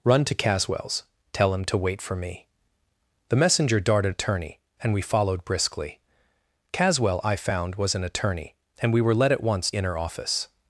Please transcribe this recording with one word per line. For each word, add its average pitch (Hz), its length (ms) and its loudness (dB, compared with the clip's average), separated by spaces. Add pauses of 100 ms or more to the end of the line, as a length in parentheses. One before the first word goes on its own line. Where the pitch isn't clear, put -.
"Run 135 220 6
to - 100 -2
Caswell's. - 680 -2 (300)
Tell 98 200 4
him 95 120 -4
to - 120 0
wait 95 240 -2
for - 140 -6
me." 90 320 -10 (800)
The 117 60 2
messenger 139 440 4
darted 98 360 2
attorney 90 500 -4 (240)
and 110 100 2
we 101 80 2
followed 95 440 0
briskly. - 560 -4 (720)
Caswell, 131 520 2
I 104 100 2
found, 92 400 -2
was 98 200 -2
an 95 100 -2
attorney, 90 500 -4 (240)
and 117 140 0
we 117 80 4
were 113 140 4
led 131 180 4
at - 100 0
once 107 340 0
inner 92 220 0
office. - 500 -6 (220)